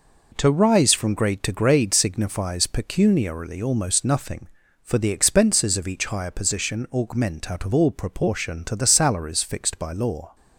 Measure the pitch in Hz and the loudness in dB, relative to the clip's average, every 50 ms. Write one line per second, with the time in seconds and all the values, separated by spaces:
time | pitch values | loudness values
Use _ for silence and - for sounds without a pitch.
0 | _ _ _ _ _ _ - - - 143 143 156 208 226 226 202 139 113 - - | _ _ _ _ _ _ -6 2 2 2 4 4 4 6 6 6 6 4 2 2
1 | - 107 104 - 113 104 98 95 - - 98 - 110 123 147 147 117 98 - - | 2 -2 0 2 0 0 0 -2 -4 -6 -2 2 4 4 4 4 4 2 2 0
2 | - 104 92 - 107 98 - - 98 90 90 90 - - - 117 - - - 180 | 0 0 -2 -2 -4 -2 -2 -4 -4 -4 -2 -2 -2 -2 -2 -4 -4 -2 0 2
3 | 196 214 202 160 107 87 80 82 82 80 85 90 107 131 131 113 92 90 - - | 4 4 4 2 2 -2 -4 -8 -8 -8 -8 -4 -2 -2 0 0 0 0 0 0
4 | - 120 143 131 - - 85 - - - - _ _ _ _ _ _ - - 110 | 2 2 0 0 -2 -6 -10 -10 -10 -18 -20 _ _ _ _ _ _ -2 0 0
5 | 107 107 98 - - - - - 220 220 - - - 107 90 98 87 95 92 - | 2 0 0 2 0 4 4 4 4 4 2 0 0 0 -2 -2 -4 -6 -6 -6
6 | - - 110 98 90 90 - - 101 - 104 95 - - 107 110 127 - - 127 | -6 -6 -4 -6 -6 -6 -6 -4 -4 -2 -2 -2 -4 -6 -6 -6 -8 -4 -4 -4
7 | 117 - - 117 123 98 80 78 - - 90 87 - 98 113 151 170 139 - - | -4 -2 -2 -2 -2 -2 -4 -8 -8 -8 -8 -6 -4 0 2 4 2 2 0 -2
8 | - 87 _ - - - 107 - - - 85 82 85 - 117 101 127 - - - | -8 -8 _ -2 -2 -2 -2 -4 -6 -8 -8 -10 -6 -8 -6 -2 2 2 4 4
9 | 160 143 107 87 80 76 82 - - - - - - - - _ 82 78 85 95 | 4 2 0 -2 -6 -4 -4 -6 -4 -4 -8 -6 -6 -6 -6 _ -8 -8 -4 -4
10 | 120 120 85 76 78 - _ _ _ _ _ | -4 -4 -4 -8 -12 -16 _ _ _ _ _